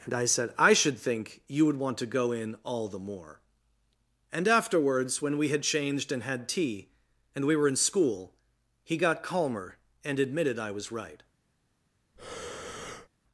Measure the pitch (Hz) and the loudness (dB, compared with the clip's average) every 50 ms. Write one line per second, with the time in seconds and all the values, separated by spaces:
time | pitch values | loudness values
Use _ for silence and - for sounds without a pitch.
0 | - - 123 120 123 120 - - 120 113 - - 156 190 220 - - 156 131 107 | -4 -2 -2 0 2 2 2 2 0 -4 2 6 8 8 8 6 4 2 0 0
1 | - 131 117 110 104 - - - _ - 139 147 156 151 143 135 135 131 123 - | -2 -2 -2 -2 -4 -8 -12 -20 _ -4 2 4 4 4 4 2 -2 -2 -2 -2
2 | 127 110 123 131 123 120 120 117 110 110 110 - - - 123 117 110 104 98 95 | -4 -2 0 0 0 0 -2 -2 -4 -6 -8 -8 -6 -4 -4 -2 -2 -4 -6 -8
3 | 95 101 101 92 80 76 76 - _ _ _ _ _ _ _ _ _ _ _ _ | -8 -8 -8 -10 -10 -16 -20 -20 _ _ _ _ _ _ _ _ _ _ _ _
4 | _ _ _ _ _ _ - 160 180 214 233 226 208 - - 170 143 139 131 127 | _ _ _ _ _ _ -4 0 2 4 4 4 4 4 2 4 4 4 2 2
5 | 127 127 - - 151 143 147 147 151 143 151 147 143 - - 151 143 139 143 139 | 0 0 -2 -2 -2 -2 0 0 0 0 0 0 0 0 0 0 0 0 -2 -2
6 | 123 - 143 123 104 131 135 123 120 - - 196 165 127 107 98 92 _ _ _ | -2 -4 -4 -6 -4 -4 -6 -4 -4 -4 -2 -2 -2 -2 -4 -8 -12 _ _ _
7 | _ _ _ _ _ _ _ 139 139 143 160 151 147 143 131 123 - - - 196 | _ _ _ _ _ _ _ -2 0 2 2 4 4 2 2 2 0 2 4 4
8 | 165 127 104 92 92 - _ _ _ _ _ _ _ _ _ _ _ - 165 156 | 2 4 2 -2 -8 -14 _ _ _ _ _ _ _ _ _ _ _ -6 -2 2
9 | 180 165 156 160 - - 165 185 160 135 120 101 92 90 - _ _ _ _ _ | 2 2 2 0 -4 -4 0 0 0 0 -2 -4 -8 -10 -16 _ _ _ _ _
10 | - 147 139 135 139 123 135 165 165 139 120 113 110 107 98 104 101 - 113 113 | -6 -4 0 0 0 0 0 0 0 0 0 -2 -4 -6 -6 -8 -8 -6 -8 -8
11 | 101 82 76 - - _ _ _ _ _ _ _ _ _ _ _ _ _ _ _ | -8 -10 -14 -20 -20 _ _ _ _ _ _ _ _ _ _ _ _ _ _ _
12 | _ _ _ - - - - - - - - - - - - - - - - - | _ _ _ -18 -16 -14 -12 -12 -12 -12 -12 -12 -12 -12 -12 -12 -12 -12 -14 -16
13 | - _ _ _ _ _ | -18 _ _ _ _ _